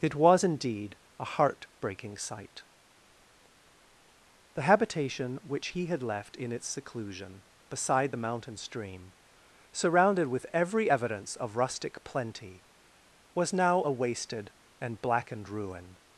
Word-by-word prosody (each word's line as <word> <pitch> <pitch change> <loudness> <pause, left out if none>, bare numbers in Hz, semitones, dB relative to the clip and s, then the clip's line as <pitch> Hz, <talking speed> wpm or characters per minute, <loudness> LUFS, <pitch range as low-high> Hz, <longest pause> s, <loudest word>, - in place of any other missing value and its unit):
It 155 -2 +1
was 170 +5 +9
indeed 120 - -1 0.2
a - - -5
heart - - +2
breaking 105 +2 -7
sight. - - -9 1.9
The - - -3
habitation 145 - +3
which 140 +1 -4
he 180 0 -3
had 175 -3 -2
left 105 -4 -5
in 125 -2 -7
its 120 - -5
seclusion, 100 -7 -9 0.3
beside 130 +1 +2
the 140 - -6
mountain 115 0 -5
stream, 95 -5 -10 0.6
surrounded 180 -2 +5
with 130 0 -3
every 180 +7 +3
evidence 120 -7 +1
of 115 -3 -7
rustic 125 +1 -2
plenty, 110 -9 -7 0.7
was 175 +2 +1
now 180 -1 +5
a 145 - +1
wasted 120 -4 -3 0.3
and 115 -5 -6
blackened 120 -4 -1
ruin. 95 -3 -9
125 Hz, 125 wpm, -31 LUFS, 105-160 Hz, 1.9 s, was